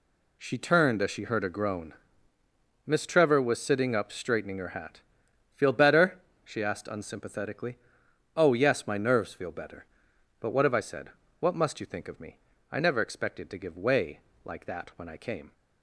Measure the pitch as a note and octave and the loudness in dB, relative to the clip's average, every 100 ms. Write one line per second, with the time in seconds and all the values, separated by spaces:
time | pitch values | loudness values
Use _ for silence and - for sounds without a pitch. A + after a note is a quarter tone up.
0 | _ _ _ _ - B2 - F3 D3 A2+ | _ _ _ _ -8 -8 2 4 6 2
1 | G2 - G2+ A2+ F#2+ G2+ G#2 F2+ D#2+ - | -2 -2 -2 -2 -2 -2 -2 -4 -8 -18
2 | _ _ _ _ _ _ _ _ - D3+ | _ _ _ _ _ _ _ _ -2 -2
3 | - F3+ E3 D3 A#2+ A2+ - C3+ C3 A2 | 2 4 6 6 4 -2 2 2 2 0
4 | - - - A2+ G2+ F#2+ F2+ F#2+ D#2 - | -4 -8 -2 -2 -2 -8 -8 -10 -12 -18
5 | _ _ _ _ _ _ C#3 A#2+ D3 D3+ | _ _ _ _ _ _ 2 6 6 6
6 | F3+ - _ _ - A2+ G#2 G2+ - G#2+ | 4 0 _ _ -10 -4 -4 -4 -8 -10
7 | - G#2+ G#2 - G2+ - A#2+ B2+ _ _ | -8 -10 -8 -8 -8 -8 -10 -12 _ _
8 | _ _ _ E3 D#3 A#2+ C#3+ C3 - G#2 | _ _ _ 4 4 6 4 2 -2 -2
9 | A2 B2 F#2 - F2 D#2+ D#2 - - _ | 2 0 0 -10 -10 -10 -14 -16 -20 _
10 | _ _ _ _ A2+ A#2+ C#3 A#2+ - D#2 | _ _ _ _ -2 2 2 2 -4 -12
11 | - _ _ _ E3 E3 D#3 - G#2 F2 | -14 _ _ _ -2 0 -2 -2 -10 -10
12 | F2 D2+ D#2 _ _ _ _ C3 F3 B2 | -10 -14 -18 _ _ _ _ -2 0 0
13 | G2+ - G#2 - E2+ F#2 F2+ E2+ G#2 C3+ | -2 -4 -6 -6 -12 -10 -10 -4 0 0
14 | D#2+ - _ _ - E2 - F2 - - | 0 -8 _ _ -14 -12 -10 -10 -10 -14
15 | E2+ D#2+ - F#2 C#2+ _ _ _ | -14 -12 -10 -10 -12 _ _ _